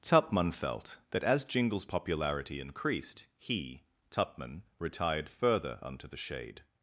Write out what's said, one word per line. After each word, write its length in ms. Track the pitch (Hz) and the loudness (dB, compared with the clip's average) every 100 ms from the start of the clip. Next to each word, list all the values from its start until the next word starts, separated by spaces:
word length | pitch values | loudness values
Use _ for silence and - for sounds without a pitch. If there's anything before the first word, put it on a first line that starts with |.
Tupman 480 | - 165 - 95 87 | 8 6 8 2 2
felt 460 | - 69 55 - - _ | 2 -4 -4 -10 -18 _
that 120 | - | 0
as 200 | - 143 | 4 2
Jingle's 420 | 139 127 120 101 | 2 0 2 0
popularity 760 | - 90 - 80 73 71 69 69 | -2 -4 0 0 0 0 -4 -8
increased, 680 | 67 69 151 92 - - - _ | -10 -4 -2 -2 -4 -12 -16 _
he 460 | - 113 65 67 _ _ _ | -4 -4 -4 -12 _ _ _
(Tupman) 520 | - 95 - 64 78 - _ | -2 -2 -4 -10 -10 -14 _
retired 480 | 85 - 85 78 76 | -6 0 0 0 -4
further 500 | - 120 107 73 58 | 0 4 4 0 -6
unto 260 | 65 67 - | -10 -10 -12
the 80 | |
shade. 460 | - - 67 57 50 - _ | -10 -8 -8 -10 -14 -20 _